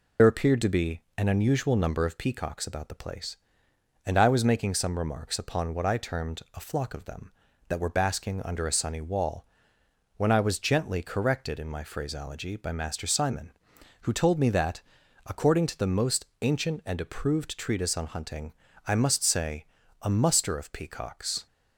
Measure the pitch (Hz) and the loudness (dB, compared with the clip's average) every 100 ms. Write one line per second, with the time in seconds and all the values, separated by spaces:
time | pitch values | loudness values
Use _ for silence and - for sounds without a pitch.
0 | _ - 113 - 139 127 113 90 82 80 | _ 6 6 8 4 4 4 2 0 -4
1 | _ - 101 98 110 135 - 117 82 80 | _ 0 2 4 4 2 2 2 2 2
2 | 82 - - - 78 - - 76 76 76 | -2 0 -4 -4 -8 -6 -10 -10 -12 -12
3 | - - - - _ _ _ _ _ _ | -12 -10 -12 -12 _ _ _ _ _ _
4 | - 95 113 131 117 117 104 90 92 87 | 0 6 6 6 4 2 0 0 -2 -2
5 | 82 71 80 - - 90 82 82 90 117 | -2 -6 -8 -8 -4 -4 -2 0 0 -2
6 | - 85 80 82 - - - 151 127 76 | -4 -4 -4 -6 -12 -16 -6 -4 -4 -8
7 | - - - _ _ _ _ 85 87 92 | -12 -14 -16 _ _ _ _ -2 0 2
8 | 95 - - 95 90 85 82 - 78 80 | 2 0 -4 -6 -4 -2 0 0 -2 -6
9 | 80 98 82 - _ _ _ _ _ _ | -4 -2 -2 -6 _ _ _ _ _ _
10 | _ - 104 110 104 92 - 147 156 92 | _ -2 4 4 4 0 0 0 0 -4
11 | - - 113 131 - 78 78 76 76 - | -2 -2 0 -2 -4 -8 -6 -8 -8 -8
12 | 73 73 71 71 90 107 - 82 80 - | -8 -8 -10 -10 -8 -8 -6 -4 -4 -6
13 | 95 - 143 78 78 _ _ - - _ | -4 0 0 -4 -10 _ _ -20 -20 _
14 | - 113 170 165 131 98 82 - _ _ | -4 2 2 4 4 4 0 -4 _ _
15 | _ _ - - 143 165 165 - 95 95 | _ _ -12 2 4 4 2 0 0 2
16 | 127 - - _ 120 147 165 156 - 87 | 2 -2 -4 _ 0 0 -2 -4 -6 -6
17 | 80 - 139 156 143 - - 104 87 - | -4 -4 0 0 -2 -8 -2 -2 0 -2
18 | 80 85 78 78 78 _ _ - - 104 | -4 -8 -8 -8 -10 _ _ -12 -2 2
19 | 135 - - 90 80 76 - _ _ _ | 2 2 0 0 -2 -6 -12 _ _ _
20 | 104 101 160 - - 76 - - 76 - | 0 4 4 2 0 -6 -6 -12 -12 -10
21 | 60 - - - - _ _ | -12 -8 -8 -8 -10 _ _